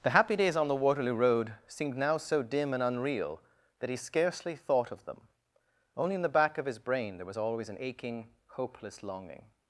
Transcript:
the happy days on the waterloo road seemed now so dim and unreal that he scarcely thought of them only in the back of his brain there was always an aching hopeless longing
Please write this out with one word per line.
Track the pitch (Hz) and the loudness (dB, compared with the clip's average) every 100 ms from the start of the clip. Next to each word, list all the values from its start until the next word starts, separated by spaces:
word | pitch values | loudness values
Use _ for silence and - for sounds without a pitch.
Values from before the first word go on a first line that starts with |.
the | 127 | 6
happy | 170 220 | 4 4
days | 202 190 | 2 2
on | 160 147 | 4 2
the | |
waterloo | 139 139 147 123 | 4 4 4 0
road | 117 123 117 113 107 - | 4 4 4 0 -8 -18
seemed | - 151 | -6 -4
now | 127 139 156 | 0 0 0
so | - 156 | 0 -2
dim | 117 143 143 | 0 -2 0
and | 127 | 0
unreal | 123 123 135 123 76 80 _ _ _ _ | 0 0 -2 -2 -4 -6 _ _ _ _
that | 123 | -6
he | |
scarcely | 127 - 160 175 170 175 | -6 -2 0 0 0 -10
thought | 151 - 131 117 | -10 2 2 2
of | 95 | -8
them | - - _ _ _ _ _ _ _ | -12 -14 _ _ _ _ _ _ _
only | - 170 | -4 -2
in | 190 | 0
the | 170 | 2
back | 156 151 156 | 4 4 2
of | |
his | 139 110 | -4 -6
brain | 120 131 107 90 | -2 -2 -2 -6
there | |
was | 90 104 | -8 -4
always | 110 113 107 | -2 -4 -6
an | 98 | -8
aching | 131 123 123 117 110 _ _ | -8 -8 -8 -8 -12 _ _
hopeless | - 127 - 104 - | -8 -8 -8 -14 -10
longing | 101 95 92 65 - _ | -10 -10 -12 -18 -20 _